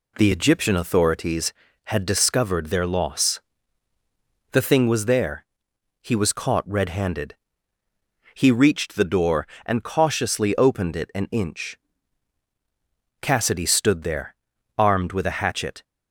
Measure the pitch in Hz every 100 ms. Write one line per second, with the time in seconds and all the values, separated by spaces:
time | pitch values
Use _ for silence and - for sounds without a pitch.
0 | _ - 104 90 139 165 - 90 85 95
1 | 82 80 87 82 - _ _ _ - 110
2 | 92 98 - 127 110 87 78 92 90 92
3 | 76 - - - _ _ _ _ _ _
4 | _ _ _ _ _ 131 - 139 120 113
5 | 104 127 87 71 _ _ _ _ _ _
6 | - 113 107 - - 107 - 101 92 90
7 | 98 76 73 - _ _ _ _ _ _
8 | _ _ _ - 135 117 143 - - -
9 | 90 92 85 78 - - - 117 - -
10 | 156 - 117 - 107 - 131 117 90 80
11 | - 95 98 117 87 - - - _ _
12 | _ _ _ _ _ _ _ _ _ _
13 | _ _ - 127 - 90 82 - 110 87
14 | 85 76 67 _ _ _ _ - 107 95
15 | 90 95 87 - 95 - 80 - _ _
16 | _